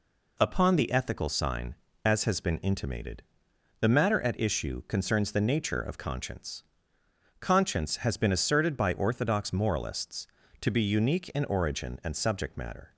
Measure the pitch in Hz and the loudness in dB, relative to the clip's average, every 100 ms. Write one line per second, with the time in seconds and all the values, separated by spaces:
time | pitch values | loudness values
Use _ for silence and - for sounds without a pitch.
0 | _ _ _ _ 107 - 185 175 120 127 | _ _ _ _ 0 4 4 4 2 0
1 | - 107 76 - 71 60 60 - _ _ | 0 -4 -2 -2 -2 -2 -6 -10 _ _
2 | 110 107 - 95 87 80 98 98 69 60 | 0 2 2 0 0 0 0 0 -2 -6
3 | 60 - _ _ _ _ _ _ 113 131 | -8 -10 _ _ _ _ _ _ 4 6
4 | 185 214 120 113 107 - 69 64 - 98 | 4 2 0 0 -2 -2 -4 -6 -2 -2
5 | - 107 104 104 104 156 - 62 - - | 2 0 2 0 0 0 -2 -4 -4 -8
6 | - 64 - - - - _ _ _ _ | -6 -6 -8 -12 -12 -14 _ _ _ _
7 | _ _ _ _ - 185 185 92 78 - | _ _ _ _ 4 4 4 0 -2 -2
8 | 120 - 107 95 - 147 165 135 98 90 | -2 0 2 2 2 2 2 0 0 2
9 | 98 120 113 104 - 95 107 76 57 - | -2 0 0 0 0 0 2 0 -2 -6
10 | - - - _ _ - - 113 104 107 | -8 -10 -14 _ _ -4 0 2 2 4
11 | 117 180 - - 143 95 82 73 64 62 | 2 0 -2 -4 -2 0 0 -2 -6 -6
12 | 85 76 113 101 80 - 58 53 53 | -6 -2 -2 -2 -6 -6 -10 -10 -16